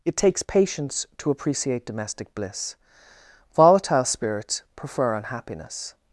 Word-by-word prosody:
It 170 - -3
takes 190 -3 +4
patience 185 -8 0
to 150 - -2
appreciate 135 -3 -2
domestic 110 -3 -8
bliss; - - -7 0.7
volatile 165 -5 +7
spirits 110 -3 -2
prefer 135 -5 -2
unhappiness. 115 +3 -8
140 Hz, 110 wpm, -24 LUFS, 120-165 Hz, 0.7 s, volatile